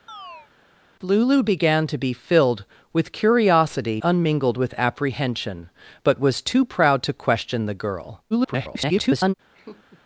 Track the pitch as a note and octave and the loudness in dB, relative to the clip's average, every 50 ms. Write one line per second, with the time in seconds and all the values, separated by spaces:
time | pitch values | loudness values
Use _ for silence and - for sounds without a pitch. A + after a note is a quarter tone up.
0 | _ - G#4+ G4+ F#4+ F4 E4 D#4 D4 _ _ _ _ _ _ _ _ _ _ _ | _ -18 -18 -16 -16 -16 -16 -18 -20 _ _ _ _ _ _ _ _ _ _ _
1 | - F3+ G3 G#3+ A#3 B3+ C#4 C#4 A3 A3 F#3+ D#3 E3+ D#3 D#3 D#3 D#3+ D3 D3+ C3 | -2 0 2 2 4 4 2 2 2 0 0 2 2 2 2 2 0 -2 -4 -4
2 | C#3 B2+ B2 - _ - F3+ E3 C#3 B2+ A#2+ G2+ G2+ _ - - _ _ - E3 | -2 -4 -4 -6 _ 2 4 4 4 4 0 -4 -8 _ -20 -20 _ _ -2 -2
3 | D#3+ - - - - G#3+ A#3+ A#3+ A3 G3 E3+ D#3+ D#3+ D3+ - D3 G#2+ A2+ A2 A2 | -2 -2 -4 0 2 2 4 4 4 6 6 4 4 2 -2 -4 -4 -2 -4 0
4 | - E3+ F3+ F3 E3+ D#3 D3+ D3 C#3 B2+ A2 B2 B2+ A#2+ - - B2 B2 - - | 0 0 2 2 2 2 0 2 0 0 0 0 -2 -4 -2 -2 -2 -2 0 -2
5 | C#3+ C#3 A#2 - C#3+ B2+ A#2 - - A2 F#2+ E2+ E2+ E2+ _ _ - - - _ | -4 -4 -2 -4 -4 -4 -4 -6 -8 -8 -10 -10 -14 -18 _ _ -20 -20 -20 _
6 | _ D3 C3 - C3 C#3 B2 - - - - C4 C4 - - - E3 C#3+ C#3 C3 | _ 0 2 4 2 0 0 0 -6 0 0 0 0 0 0 2 2 2 2 2
7 | - - C3+ - - - A#2 A2 - - - A#2 A2 G#2 G#2 F#2 - G#2 F#2+ E2+ | -2 -6 -8 -4 0 0 0 0 -2 -6 -4 -4 -4 -4 -6 -4 -6 -6 -6 -6
8 | - - G2+ - _ _ A3 A#3 B3+ - - C3+ - - - - - C#3+ F3+ G#3 | -10 -14 -18 -18 _ _ -2 -2 -2 -2 -4 -6 -6 -8 -10 -6 -4 -2 -2 0
9 | - - E3 - F#3 F#3+ F#3+ _ _ _ _ _ _ A3 G#3 _ _ _ - _ | 0 0 0 2 0 -2 -2 _ _ _ _ _ _ -20 -20 _ _ _ -20 _
10 | _ | _